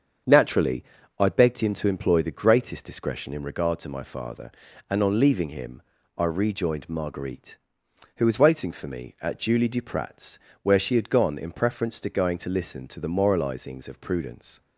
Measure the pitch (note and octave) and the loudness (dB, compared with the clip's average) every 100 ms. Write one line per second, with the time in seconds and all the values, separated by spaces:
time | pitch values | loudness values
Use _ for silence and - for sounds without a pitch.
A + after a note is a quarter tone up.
0 | _ _ - C#3+ - G2+ D2 B1+ - - | _ _ 6 6 6 2 0 -2 -8 -20
1 | _ - G2 - B2 - G#2+ G2+ G2+ F#2+ | _ 0 2 6 4 4 -2 0 0 0
2 | F#2+ E2+ D#2 - G#2+ A#2+ - D#2 - - | 2 2 2 2 4 4 2 -10 -10 -6
3 | D2+ B1+ - D2 D2 C#2+ E2+ E2 D2 C2+ | -6 -6 -8 -8 -8 -2 -2 -2 -6 -10
4 | - - A#1+ A1 A#1 - - - _ G2+ | -10 -10 -10 -10 -14 -18 -20 -20 _ 0
5 | G2+ G#2 C#3+ G#2 D#2 D2 A#1+ B1 _ _ | 2 4 2 2 -4 -4 -10 -12 _ _
6 | _ - E2+ E2 G#2+ G2+ E2+ D#2 - D#2+ | _ -2 -2 0 -2 0 -4 -4 -6 -6
7 | D2+ C#2+ C#2 C2 - - _ _ _ _ | -6 -6 -8 -10 -16 -20 _ _ _ _
8 | - _ A#2 A2+ D3+ D#3+ F2+ - D2 B1+ | -20 _ 0 6 4 4 -4 -6 -10 -10
9 | B1 _ E2 - - A#2 A#2 A#2+ - D#2 | -12 _ -8 -4 0 2 2 -2 -4 -6
10 | - - - - _ _ G2 G2 - A#2+ | -6 -12 -14 -14 _ _ 2 2 4 0
11 | G#2+ B2+ F#2 D2 E2+ - A#2+ - A#2 - | 2 2 2 -2 -10 -2 -2 -2 -6 -4
12 | G2+ G2 F2+ F2 F#2 F#2+ E2+ C2 C2 - | -6 -2 0 -2 -2 -2 -4 -8 -10 -8
13 | D#2+ F2+ G2+ F#2 C#2 B1+ - C2 C2 C2 | -4 0 2 2 -2 -6 -10 -12 -12 -14
14 | - F2+ B1+ A#1+ - - _ | -4 -4 -4 -12 -14 -16 _